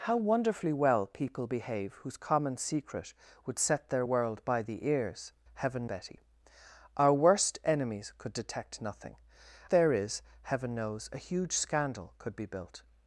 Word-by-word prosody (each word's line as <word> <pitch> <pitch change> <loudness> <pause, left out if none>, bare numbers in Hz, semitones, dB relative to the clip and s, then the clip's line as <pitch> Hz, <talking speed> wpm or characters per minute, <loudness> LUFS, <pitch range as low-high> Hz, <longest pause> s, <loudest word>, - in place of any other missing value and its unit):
"How 230 +1 +3
wonderfully 220 -6 +2
well 135 -8 +4
people 130 +2 -5
behave 115 -5 -4
whose 135 -2 -11
common 145 -4 +1
secret 150 +1 -4 0.3
would - - -5
set 150 0 +3
their 130 -2 +1
world 120 -4 0
by 120 -3 +1
the 110 +4 -8
ears," 130 - -1 0.2
heaven 125 - -3
Betty. 95 -6 -9 0.8
"Our 140 0 +8
worst 175 +8 +6
enemies 125 -10 0
could - - -10
detect - - -7
nothing; - - -9 0.5
there 165 -4 +7
is 100 -7 -1 0.2
heaven 125 - -3
knows 110 -1 -5
a - - -7
huge 180 +3 -3
scandal 140 - 0
could 115 -4 -9
be 110 - -7
built." 95 -3 -11
130 Hz, 150 wpm, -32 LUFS, 110-150 Hz, 0.8 s, Our